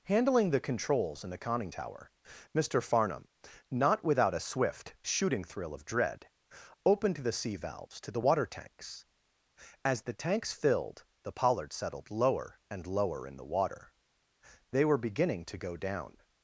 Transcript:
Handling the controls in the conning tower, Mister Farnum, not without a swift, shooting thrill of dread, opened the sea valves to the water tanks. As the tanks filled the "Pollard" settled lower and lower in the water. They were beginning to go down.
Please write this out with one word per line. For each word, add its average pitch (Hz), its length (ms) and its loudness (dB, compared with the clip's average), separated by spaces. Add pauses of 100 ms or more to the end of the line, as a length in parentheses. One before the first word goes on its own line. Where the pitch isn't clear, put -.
Handling 233 440 4
the 139 100 4
controls 110 640 0
in 98 60 -6
the 90 80 -6
conning 117 340 -4
tower, - 440 -10 (420)
Mister 147 260 2
Farnum, 107 460 2 (420)
not 139 320 4
without 123 320 4
a 85 60 -2
swift, - 640 -2
shooting 139 400 0
thrill 82 320 -8
of 69 100 -14
dread, 92 440 -2 (580)
opened 202 300 4
the 120 160 0
sea 104 240 -4
valves - 460 -10
to 107 100 -10
the 117 80 0
water 135 260 4
tanks. - 640 -14 (760)
As 131 200 0
the 117 100 -6
tanks 185 400 -4
filled 92 540 0 (160)
the 101 80 -8
"Pollard" 98 400 0
settled - 400 -8
lower 107 480 0 (100)
and 92 160 -8
lower 90 400 -2
in 67 120 -12
the 65 100 -14
water. 90 460 -2 (760)
They 135 120 2
were 151 140 4
beginning 113 480 -2
to - 120 -10
go 87 200 -8
down. 87 400 -6 (260)